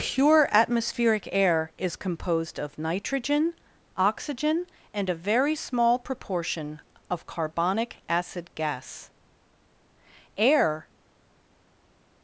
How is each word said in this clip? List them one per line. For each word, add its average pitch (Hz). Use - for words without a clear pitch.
Pure 294
atmospheric 226
air 170
is 185
composed 165
of 147
nitrogen, 269
oxygen, 294
and 196
a 170
very 220
small 240
proportion 165
of 175
carbonic 180
acid 175
gas. 147
Air 185